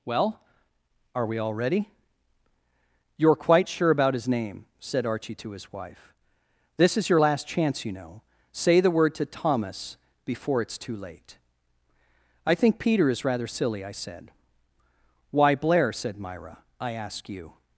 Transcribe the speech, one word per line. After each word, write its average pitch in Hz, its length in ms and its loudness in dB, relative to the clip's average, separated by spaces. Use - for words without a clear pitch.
"Well, 151 400 -2
are 120 140 -2
we 113 100 -4
all 110 160 -2
ready?" 135 380 -2
"You're 156 180 6
quite 170 340 4
sure 170 220 0
about 135 240 2
his 120 120 -4
name?" 107 380 -4
said 127 260 -4
Archie 110 300 -6
to 107 160 -14
his 98 200 -14
wife. - 440 -14
"This 180 200 4
is 220 100 -2
your 165 140 4
last 151 300 2
chance, 151 340 -2
you 113 80 -6
know. 92 300 -14
Say 175 260 4
the 185 120 4
word 160 240 4
to 151 100 -4
Thomas 123 720 -4
before 127 380 -2
it's - 160 -8
too - 180 -10
late." 92 420 -16
"I 170 100 4
think 226 240 2
Peter 208 300 2
is 120 160 -2
rather 123 220 -2
silly," 110 360 -4
I 98 80 -10
said. 87 400 -14
"Why 143 220 6
Blair?" 151 380 2
said 104 260 -8
Myra. 90 460 -12
"I 123 140 -6
ask 107 340 -10
you." 87 280 -12